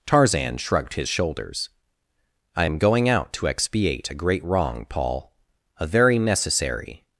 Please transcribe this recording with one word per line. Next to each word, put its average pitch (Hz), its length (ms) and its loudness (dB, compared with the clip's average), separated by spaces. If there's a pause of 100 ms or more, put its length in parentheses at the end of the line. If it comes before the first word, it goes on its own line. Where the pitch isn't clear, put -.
Tarzan 117 520 4
shrugged - 380 -2
his 69 140 -4
shoulders. 73 600 -4 (840)
"I 85 100 2
am 78 140 0
going 117 300 4
out 110 260 0
to - 140 -4
expiate 76 640 -2
a - 40 -10
great 85 300 0
wrong, 76 440 -2
Paul. 65 440 -4 (460)
A 82 100 -4
very 117 320 4
necessary 73 840 -2 (140)